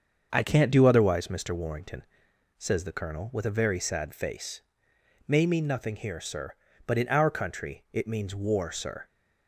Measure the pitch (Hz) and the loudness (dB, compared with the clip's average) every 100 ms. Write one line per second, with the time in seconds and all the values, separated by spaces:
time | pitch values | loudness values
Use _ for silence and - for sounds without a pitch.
0 | _ _ _ 127 113 151 135 135 131 120 | _ _ _ -2 4 4 6 8 8 8
1 | 101 87 - 92 - 87 82 76 - 65 | 6 2 -2 -6 -4 -4 -4 -8 -10 -14
2 | - _ _ _ _ _ - 95 90 - | -16 _ _ _ _ _ -2 -2 -2 -8
3 | 85 78 107 113 107 104 110 90 - 85 | -8 -6 -6 -4 -2 0 0 0 -4 -4
4 | 78 - 90 - - - _ _ _ _ | -6 -6 -8 -6 -12 -14 _ _ _ _
5 | _ _ - 147 170 170 151 127 113 104 | _ _ 0 2 2 0 0 -4 -6 -6
6 | 107 80 - 78 67 - _ _ - 117 | -8 -8 -8 -8 -10 -14 _ _ -2 -2
7 | 120 143 156 - 92 - 73 69 _ - | 2 2 2 0 -8 -8 -10 -12 _ -6
8 | 110 110 98 101 101 104 82 - - - | -4 -4 -4 -4 0 0 0 -6 -8 -10
9 | - _ _ _ | -16 _ _ _